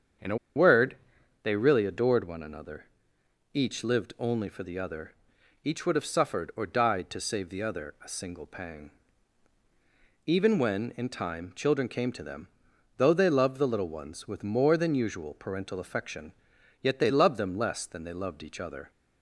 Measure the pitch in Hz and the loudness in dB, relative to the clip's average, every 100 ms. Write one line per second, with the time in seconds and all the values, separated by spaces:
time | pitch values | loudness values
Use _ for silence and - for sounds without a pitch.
0 | _ _ 95 107 _ 135 180 117 131 - | _ _ -4 -4 _ 4 8 8 6 0
1 | _ _ _ _ 110 104 131 131 101 90 | _ _ _ _ -2 2 4 4 2 2
2 | 123 120 90 82 76 76 78 78 - _ | 4 4 0 -10 -10 -12 -12 -14 -16 _
3 | _ _ _ _ _ 143 123 - 113 120 | _ _ _ _ _ -2 -2 -2 0 0
4 | - - 120 117 98 - 87 87 92 78 | 0 -6 -2 0 -2 -8 -8 -6 -6 -8
5 | 80 _ _ _ _ _ 143 156 175 147 | -12 _ _ _ _ _ -6 -4 0 0
6 | - - 147 98 82 - 98 120 117 98 | 0 0 0 -2 -6 -8 -2 2 2 0
7 | 87 95 - 110 87 95 110 85 73 _ | -4 -8 -4 -4 -6 -6 -6 -6 -10 _
8 | - - 92 82 73 - 87 78 73 _ | -12 -10 -10 -10 -14 -12 -12 -12 -18 _
9 | _ _ _ _ _ _ _ _ _ _ | _ _ _ _ _ _ _ _ _ _
10 | _ _ - 180 214 208 120 98 120 - | _ _ 0 4 4 4 4 2 -2 -4
11 | 123 - 87 85 92 - 147 143 120 - | -6 -4 -4 -4 -10 -2 0 2 0 -2
12 | 123 - 73 71 - _ _ _ _ - | -4 -4 -10 -12 -16 _ _ _ _ 4
13 | 131 170 190 139 131 131 139 110 90 78 | 4 6 4 4 2 2 0 0 -2 -6
14 | 71 82 - 101 104 113 143 165 165 139 | -10 -14 -10 -8 -2 2 4 4 2 0
15 | 110 95 76 - - 95 95 92 90 117 | 0 -4 -10 -10 -8 -8 -6 -10 -6 -6
16 | - - 78 _ _ _ _ _ 131 - | -6 -14 -14 _ _ _ _ _ -2 2
17 | 113 139 180 110 98 92 113 - - 85 | 2 6 4 4 -4 -2 -4 -4 -10 -10
18 | 82 87 95 80 80 - 85 69 - _ | -10 -6 -6 -8 -14 -10 -10 -10 -16 _
19 | _ _ | _ _